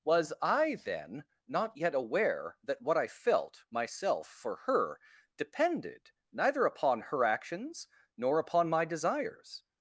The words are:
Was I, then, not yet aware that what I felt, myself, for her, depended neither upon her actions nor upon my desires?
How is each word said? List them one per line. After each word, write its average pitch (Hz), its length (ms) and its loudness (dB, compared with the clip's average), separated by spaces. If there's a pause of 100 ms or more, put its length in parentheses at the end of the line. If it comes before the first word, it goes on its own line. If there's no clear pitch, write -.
Was 156 380 4
I, 233 340 2
then, 90 500 -8 (220)
not 208 300 -2
yet 156 180 0
aware 117 680 0
that - 180 -4
what 147 160 2
I 127 120 2
felt, - 640 0
myself, 117 560 -2
for - 280 -8 (120)
her, 110 320 0 (380)
depended 277 760 -4 (200)
neither 233 340 0
upon 123 360 2
her 127 240 0
actions 175 640 -4 (280)
nor 131 220 0
upon 165 320 2
my 165 160 2
desires? 170 800 -6 (180)